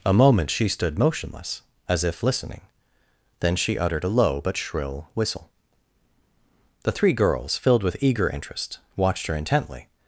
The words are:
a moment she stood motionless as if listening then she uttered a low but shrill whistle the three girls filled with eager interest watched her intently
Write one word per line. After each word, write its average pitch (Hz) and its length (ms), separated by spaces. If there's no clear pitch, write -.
a 98 100
moment 110 360
she - 180
stood 82 300
motionless - 640
as 90 160
if 85 180
listening - 380
then 87 160
she - 200
uttered 80 280
a 76 40
low 101 320
but 92 140
shrill 71 580
whistle - 360
the 107 100
three 196 180
girls 87 460
filled 123 260
with 92 180
eager 110 280
interest - 500
watched 95 320
her 80 80
intently 78 540